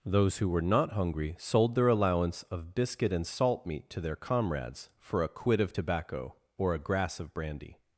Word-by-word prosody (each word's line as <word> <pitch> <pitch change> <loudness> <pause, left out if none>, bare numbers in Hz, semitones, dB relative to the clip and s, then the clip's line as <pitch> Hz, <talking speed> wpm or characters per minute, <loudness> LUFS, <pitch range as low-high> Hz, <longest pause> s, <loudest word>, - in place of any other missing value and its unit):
Those 100 0 +3
who 100 - +1
were 85 -1 +1
not 105 +6 +3
hungry 85 -5 -2
sold 115 +3 +3
their 125 -1 +5
allowance 90 -6 +3
of 85 -1 -9
biscuit 125 -3 0
and 85 -1 -1
salt 120 +3 +1
meat 75 -4 -7
to - - -6
their 80 -2 -4
comrades 75 - -2
for - - -2
a - - +1
quid 115 -3 +1
of 100 - -1
tobacco 65 -1 -4 0.2
or 95 -2 +1
a 80 - -2
grass 95 +2 -1
of 85 -4 -10
brandy. 75 -4 -8
90 Hz, 195 wpm, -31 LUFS, 80-110 Hz, 0.2 s, their